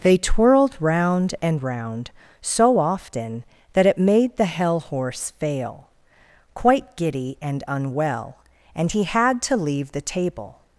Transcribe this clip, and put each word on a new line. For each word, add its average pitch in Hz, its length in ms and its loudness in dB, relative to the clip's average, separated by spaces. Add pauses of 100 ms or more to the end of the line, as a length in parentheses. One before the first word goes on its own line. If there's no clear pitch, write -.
They 185 160 6
twirled 262 600 4
round 175 600 0
and 160 200 -2
round 117 500 -8 (300)
so 240 360 2
often 120 680 -4 (300)
that 185 120 4
it 196 120 4
made 214 400 2
the 220 80 2
hell 170 340 -2
horse 131 600 -6
fail 135 480 -6 (680)
quite - 440 2
giddy 135 420 -4
and 143 280 -6
unwell 139 720 -4 (380)
and 170 160 -2
he 208 160 0
had 240 380 0
to 269 140 -2
leave 143 360 -4
the 143 80 -6
table. 170 580 -6 (200)